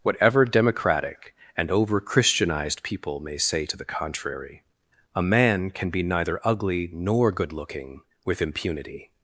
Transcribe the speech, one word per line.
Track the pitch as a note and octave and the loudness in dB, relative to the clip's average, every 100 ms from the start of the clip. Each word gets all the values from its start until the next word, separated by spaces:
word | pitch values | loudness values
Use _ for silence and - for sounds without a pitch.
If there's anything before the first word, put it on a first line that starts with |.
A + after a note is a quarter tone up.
Whatever | - G2 A2 C3+ | -2 4 6 6
democratic | B2 A2+ A#2 A2+ F#2+ D2+ C#2+ - - _ - | 6 6 4 2 0 0 -2 -10 -20 _ -10
and | - E2 | -6 0
over | F#2+ G#2+ G#2 | 0 2 0
Christianized | - C#3 A#2+ - F2 D2+ D2 - | 2 4 4 2 0 0 -4 -6
people | - G2 - C#2+ | -6 -8 -6 -8
may | D2+ D2 | -8 -4
say | - E2 D2+ | -2 -2 -4
to | - | -8
the | |
contrary, | - - D#2 D2+ C#2+ C2+ C#2 D2 _ _ _ _ _ | -8 -6 -6 -6 -8 -8 -12 -16 _ _ _ _ _
a | F#2+ | -2
man | F2+ A2+ B2 G2 F#2+ | 2 4 4 2 -2
can | - F#2 | -4 -4
be | F2+ | -2
neither | F2 F2 E2 E2 | 0 0 -2 -2
ugly | A2+ A2 G2+ F2+ F2 | -2 0 0 -2 -4
nor | E2+ F#2 A#2 A#2 | -4 0 2 2
good | F#2 E2 | 2 -4
looking | D#2 D2 D2 C2+ C2+ _ _ | -6 -8 -10 -10 -16 _ _
with | - E2+ | -6 -2
impunity. | D#2+ D#2 F#2+ D2+ - - - _ | -2 -4 -4 -6 -8 -14 -16 _